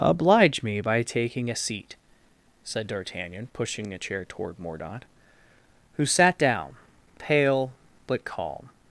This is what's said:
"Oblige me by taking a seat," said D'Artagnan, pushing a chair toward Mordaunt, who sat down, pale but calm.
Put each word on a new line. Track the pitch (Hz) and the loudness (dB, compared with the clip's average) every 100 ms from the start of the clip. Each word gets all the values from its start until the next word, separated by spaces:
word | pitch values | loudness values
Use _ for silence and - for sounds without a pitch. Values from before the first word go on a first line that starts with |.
"Oblige | - 170 165 220 180 - | 4 4 6 8 6 4
me | 113 104 | -4 -2
by | 110 113 | 0 0
taking | 117 120 117 131 120 | 0 -2 -2 -4 -4
a | |
seat," | 117 - 104 - - _ _ _ _ _ _ | -4 -4 -6 -10 -20 _ _ _ _ _ _
said | - 113 104 | -8 -6 -4
D'Artagnan, | 101 92 90 87 90 123 | -6 -6 -8 -8 -10 -12
pushing | - 117 - 104 | -6 -6 -4 -8
a | 92 | -8
chair | - 98 92 | -6 -6 -6
toward | - 92 - | -8 -8 -8
Mordaunt, | 85 80 80 113 - _ _ _ _ _ _ _ _ - | -10 -10 -10 -12 -16 _ _ _ _ _ _ _ _ -4
who | 143 | 0
sat | - 180 - | 6 4 6
down, | 139 107 69 - - _ _ _ | 2 2 -6 -16 -20 _ _ _
pale | - 147 139 135 131 - _ _ - | 2 4 4 2 -2 -8 _ _ -4
but | 127 | -4
calm. | - - 85 - - _ _ | -4 -8 -8 -8 -16 _ _